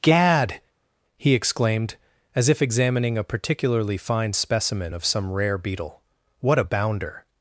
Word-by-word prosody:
"Gad!" 165 -4 +5 0.5
he 140 - +3
exclaimed 115 -2 0 0.4
as 125 +4 +3
if 155 - +3
examining 120 -2 +1
a 105 - -2
particularly 120 -5 -1
fine 110 +1 -2
specimen 95 -4 -1
of 85 0 -5
some 95 0 0
rare 100 0 -1
beetle, 95 +1 -8 0.4
"what - - +3
a - - +4
bounder." 105 0 -4
110 Hz, 140 wpm, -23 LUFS, 100-125 Hz, 0.5 s, Gad